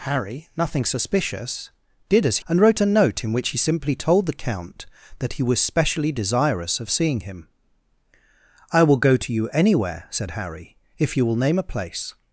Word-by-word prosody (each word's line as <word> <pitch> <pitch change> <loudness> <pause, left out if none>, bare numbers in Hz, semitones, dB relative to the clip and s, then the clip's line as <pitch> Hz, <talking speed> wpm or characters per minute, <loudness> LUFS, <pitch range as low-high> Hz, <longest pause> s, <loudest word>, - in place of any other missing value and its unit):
Harry, 135 - -5
nothing 155 -5 -1
suspicious, 125 - -2 0.4
did 215 +3 +4
as - - +2
and 170 +2 +2
wrote 220 +1 +6
a 205 - +3
note 205 -7 +3
in 110 -1 -3
which 125 +1 -1
he - - -5
simply 150 +1 0
told 180 +7 +2
the 155 - -1
count 100 -11 -8 0.3
that 125 - -5
he 135 - -3
was 125 -1 +1
specially 155 -1 +1
desirous 115 - 0
of 115 -3 -8
seeing 150 -4 +1
him. 90 -4 -14 1.2
"I 165 0 +6
will 145 -3 +6
go 130 0 +5
to 125 - -6
you 110 0 -2
anywhere," 140 - +1
said - - -4
Harry, - - -10 0.2
"if 150 -2 -1
you 130 - +3
will 115 -1 0
name 140 +8 +2
a 190 - 0
place." 85 - -7
135 Hz, 185 wpm, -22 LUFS, 115-165 Hz, 1.2 s, wrote